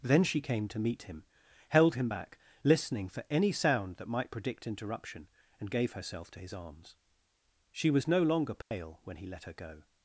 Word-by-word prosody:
Then 140 +7 +6
she 155 -4 +1
came 120 -7 -2
to 110 - -7
meet 115 +2 -2
him, 80 -1 -14 0.4
held 160 +1 +7
him 125 -1 -1
back, 105 -3 -6 0.2
listening 130 -10 +3
for - - -10
any 195 +7 +4
sound 120 - +1
that - - -12
might 120 +2 -3
predict 115 +2 -7
interruption, 110 +1 -8 0.3
and 105 -2 -9
gave 120 0 0
herself - - -9
to - - -16
his 90 +2 -13
arms. 80 -4 -14 0.7
She 160 - +1
was 140 0 +2
no 175 +2 +5
longer 160 -2 +2
pale 85 -7 -10
when - - -12
he - - -12
let - - -12
her - - -13
go. 75 -1 -15
120 Hz, 195 wpm, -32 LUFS, 95-150 Hz, 0.7 s, held